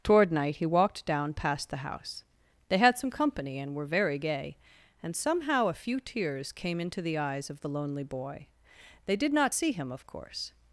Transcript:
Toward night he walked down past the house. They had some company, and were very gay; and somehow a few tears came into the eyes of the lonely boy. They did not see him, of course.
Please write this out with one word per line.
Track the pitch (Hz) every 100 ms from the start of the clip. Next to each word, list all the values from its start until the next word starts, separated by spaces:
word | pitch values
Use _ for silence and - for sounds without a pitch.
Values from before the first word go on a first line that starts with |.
Toward | - 214 196
night | 160 143
he | 147
walked | 165 170 202 -
down | - 147 147
past | 151 156 147 -
the | 139
house. | 143 - - - _ _ _ _ _
They | 190
had | 247 247
some | 269
company, | - 294 - 139 135
and | 139
were | 143
very | 147 170 190 143
gay; | 156 143 147 - _ - - _
and | 165
somehow | 165 294 349 294 269 208
a |
few | 147 - 262
tears | - 240 165 135 143
came | - 180 170
into | 175 196
the | 165 156
eyes | 147 139 143
of | 143
the | 151
lonely | 147 147 143
boy. | 139 131 135 143 143 _ - - - -
They | -
did | 202 294
not | 294 269
see | - 330
him, | 196 131
of | 131 -
course. | - - - - _ _